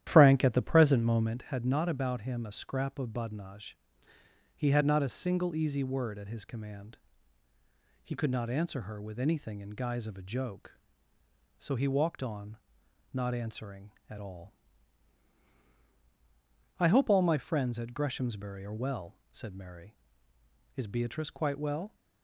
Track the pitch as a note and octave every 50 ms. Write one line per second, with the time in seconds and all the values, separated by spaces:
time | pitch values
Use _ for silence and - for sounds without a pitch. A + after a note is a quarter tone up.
0 | _ - - E3 D3 C3+ C3+ C3 - C3 - B2+ G#2+ - - D#3+ D#3+ C#3 C#3 A#2
1 | A#2 A#2 A#2 A#2 A2+ A2+ A2+ C3 - - C#3+ B2 A#2 B2+ C3 D3 E3+ F3 D3+ B2
2 | C3+ B2+ B2+ A#2 G#2 C3 B2 A#2+ A#2 G#2+ - - - - - C3 C3+ C#3 _ C#3
3 | C3 A#2 G#2+ A#2 A#2 A2 G#2+ G#2 G2 F#2+ G2 G#2+ - - - _ _ _ _ _
4 | - - - - - _ _ _ _ _ _ _ D3+ C#3+ C#3 D3 C#3+ D3 D3+ D3+
5 | C#3+ C3 - - - F3+ F3+ F3+ F3+ F3 D#3 D#3+ D#3 D3+ C#3 C#3+ C3+ C3 C3 C3+
6 | B2+ A2+ G#2 G2+ G2+ G2 A2+ A2 - - - A2 G#2+ G#2+ G#2 G2+ G2+ G#2+ A#2 _
7 | _ _ _ _ _ _ _ _ _ _ _ _ _ _ _ _ _ _ _ _
8 | _ - D3+ - D#3+ C3+ B2+ B2 A#2+ A2+ B2 C#3+ F3 - - C3+ F#2+ G2 G#2+ G#2
9 | G#2 A2 G#2+ A2+ B2+ D3+ E3+ D3 - A2 G#2 G2+ G2+ G2+ G#2 G#2 B2+ A#2+ A#2+ A#2+
10 | G#2+ A2+ F#2+ F#2+ F#2 F#2 G#2+ C3 C3 A#2 G2+ - _ - - _ _ _ _ _
11 | _ _ _ _ _ _ _ _ _ _ _ _ - - C3+ A#2 C#3 C#3 C3+ C#3
12 | D3+ E3+ - - C3+ A#2 G#2+ G2+ G#2 G#2 A2 - _ _ _ _ _ _ _ _
13 | _ _ - C3 B2 B2 B2 A#2+ A#2 A2+ - - G#2+ G2+ G2 G2 G2 G2+ _ _
14 | _ - G#2+ G#2 G2+ G2 F#2 F2 F2 G#2 _ _ _ _ _ _ _ _ _ _
15 | _ _ _ _ _ _ _ _ _ _ _ _ _ _ _ _ _ _ _ _
16 | _ _ _ _ _ _ _ _ _ _ _ _ _ _ _ - F3+ D#3+ F#3 C4
17 | C#4 - G3+ F#3+ F3+ F3 D#3+ C#3 - - E3 D3 C3 B2 A#2+ A#2+ A#2 A#2+ A#2+ -
18 | D3 C3+ - - C3 A#2+ G#2+ G2+ G2+ G2+ G2 G2 G2 G2+ G#2+ A2 B2+ C#3 C3+ G2+
19 | F2 E2+ - _ _ _ _ - - G#2+ F#2 F#2+ F#2+ F2+ F2+ E2+ E2+ G#2 _ _
20 | _ _ _ _ _ _ _ _ _ _ _ _ _ _ _ - A#2 G2+ G2 A#2+
21 | A#2+ A#2 - - D#3 - _ - D#3+ C#3+ C#3+ C#3 D3 D3 D3 D#3 F#3 G#3+ _ _
22 | _ _ _ _